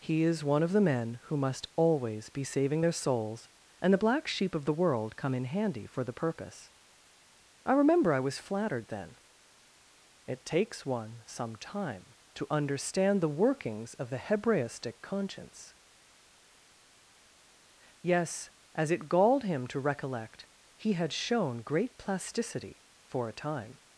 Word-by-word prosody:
He 160 0 +2
is 165 -1 +2
one 145 +2 +4
of 170 - +1
the 210 +1 +6
men 120 - +2
who 155 - -2
must 135 -2 -1
always 130 -10 +2
be 140 - -5
saving 140 +4 +1
their 170 +1 +4
souls, 115 -7 -2 0.3
and 180 +3 +6
the 195 +3 +5
black 260 +8 +3
sheep 185 -5 0
of 155 -4 -2
the 155 - +3
world 140 -11 +1
come 140 -3 -2
in 125 - -2
handy 195 +10 -2
for 130 - -4
the 125 - -7
purpose. 165 +5 -6 0.9
I - - +4
remember 300 - +7
I 130 - +3
was 135 0 -2
flattered 195 - -3
then. 95 -7 -10 1.1
It - - -8
takes - - 0
one 115 -3 -5
some 115 -2 -8
time 185 - -8 0.2
to - - -6
understand 155 +7 +2
the 155 -3 +1
workings 120 - 0
of 140 -4 -7
the 130 - -5
Hebraistic 205 - 0
conscience!" 195 -1 -7 2.3
Yes 175 -2 +1 0.3
as 155 +1 +1
it 170 -4 0
galled 220 +10 +6
him 150 -11 -2
to 140 +3 -4
recollect 135 -5 -4 0.3
he 215 +1 +1
had 170 -5 -1
shown 180 - 0
great 160 - -1
plasticity 205 +4 -5 0.2
for 125 -4 -3
a 110 - -8
time. 150 -2 -7
150 Hz, 150 wpm, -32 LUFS, 125-190 Hz, 2.3 s, remember